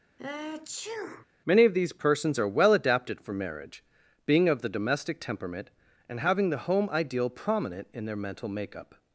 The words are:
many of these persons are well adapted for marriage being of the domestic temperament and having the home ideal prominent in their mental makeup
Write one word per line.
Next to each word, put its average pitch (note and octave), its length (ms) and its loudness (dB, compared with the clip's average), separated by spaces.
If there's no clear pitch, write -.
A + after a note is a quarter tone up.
many G#3+ 200 8
of G3 80 2
these F3+ 180 -2
persons D3 460 0
are G#2 100 2
well D#3+ 240 4
adapted B2 480 2
for G#2+ 140 -8
marriage E2+ 500 -6
being E3+ 220 6
of C3 140 0
the A#2 60 -4
domestic A2+ 520 -2
temperament F#2+ 500 -8
and A#2+ 120 -8
having F#3 320 2
the C3 180 -4
home G3 220 2
ideal B2+ 400 0
prominent B2 640 -2
in A2 100 -6
their A2 120 -4
mental G2+ 320 -6
makeup G2 460 -8